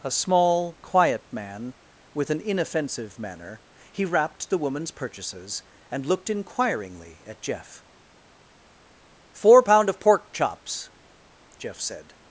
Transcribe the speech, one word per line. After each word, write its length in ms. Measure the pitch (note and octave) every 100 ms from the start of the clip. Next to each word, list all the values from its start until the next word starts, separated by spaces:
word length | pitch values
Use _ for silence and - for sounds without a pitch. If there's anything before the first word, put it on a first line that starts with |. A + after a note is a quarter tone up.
A 80 | C#3
small, 600 | - - F3+ F3 F3 F3 -
quiet 440 | - F#3 E3 A2+ -
man 440 | A2+ G2+ G2+ B2 - - - -
with 160 | D3 C#3+
an 120 | D#3
inoffensive 760 | G#3 F#3+ D#3+ D#3+ C#3+ - A2 G#2
manner, 420 | G#2 F2 F2 A2 - - -
he 140 | -
wrapped 440 | F#3+ E3+ D3+ - -
the 80 | F#3
woman's 340 | C#3+ C#3 E3
purchases 720 | - B2+ - F#2 F#2 F#2+ - - - -
and 160 | C#3
looked 240 | C3+ F3+ -
inquiringly 920 | G#3 G3+ - B3 B2+ F#2+ F2 E2+ E2
at 160 | - G#2+
Jeff. 420 | - G2+ - - - - _ _ _ - - - - _ - - _ - -
"Four 300 | - G#3 B3
pound 260 | A#3+ G#3+ G3+
of 100 | -
pork 340 | G#3 G3 -
chops," 560 | - B2+ E2 - - - - - - - _ - -
Jeff 220 | F2+ F2
said. 360 | - F2 D2+ - -